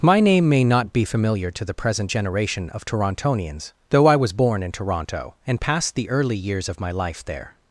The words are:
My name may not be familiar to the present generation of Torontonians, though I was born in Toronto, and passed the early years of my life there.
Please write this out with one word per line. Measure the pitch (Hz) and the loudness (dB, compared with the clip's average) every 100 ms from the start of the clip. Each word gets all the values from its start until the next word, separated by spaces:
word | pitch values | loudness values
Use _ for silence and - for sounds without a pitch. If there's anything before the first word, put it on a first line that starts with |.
My | 160 202 | 4 6
name | 208 185 165 | 6 6 4
may | 139 | 4
not | 123 123 110 | 4 2 2
be | 123 | -2
familiar | 104 117 110 107 90 | 0 0 0 0 -4
to | - | -6
the | 95 | -8
present | - 113 107 98 | -4 -2 -2 -2
generation | 113 98 95 104 - 85 | -2 -2 -2 -2 -4 -8
of | 110 | -10
Torontonians, | - 110 98 95 143 120 82 76 - _ _ | -6 -2 -2 0 -2 -2 -4 -10 -14 _ _
though | 139 | 6
I | 151 | 6
was | 147 120 | 6 2
born | 101 123 104 | 2 0 0
in | 92 | -4
Toronto, | - 95 85 78 82 64 _ - | -6 -4 -4 -4 -8 -10 _ -6
and | 131 | -4
passed | - 165 - | -2 -2 -2
the | - 107 | -6 -2
early | 131 135 104 | -2 -2 -2
years | 95 98 92 | -4 -4 -6
of | 87 | -6
my | 92 | -4
life | 90 87 - | -4 -6 -8
there. | - 73 - _ _ | -10 -10 -12 _ _